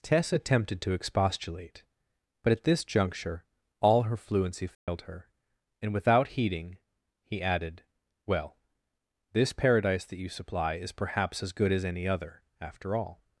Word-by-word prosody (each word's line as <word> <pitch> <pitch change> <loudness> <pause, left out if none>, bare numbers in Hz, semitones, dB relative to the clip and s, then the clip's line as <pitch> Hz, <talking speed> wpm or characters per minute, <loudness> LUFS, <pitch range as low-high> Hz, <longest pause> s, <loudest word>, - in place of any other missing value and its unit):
Tess 160 +4 +3
attempted 120 - +2
to 95 - -1
expostulate, 90 -2 -2 0.6
but 115 - +4
at 115 - +3
this 165 0 +4
juncture 85 -2 -1 0.4
all 110 +3 +7
her 115 +1 -2
fluency 95 -3 -1
failed 85 -1 -8
her, 90 -1 -15 0.5
and 105 -1 -3
without 115 +6 +5
heeding 95 -6 -3 0.4
he 100 -3 -6
added: 85 -2 -1 0.4
"Well, - - -2 0.8
this 130 +4 +3
paradise 105 -8 +3
that 95 - -12
you 95 - -6
supply 80 -2 -3
is 90 +2 -7
perhaps - - -2
as 95 -2 -5
good 100 -1 +2
as 95 0 +1
any 90 0 -4
other, 95 -3 -3 0.2
after 100 +3 -6
all. 115 -4 -5
95 Hz, 150 wpm, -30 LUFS, 90-110 Hz, 0.8 s, all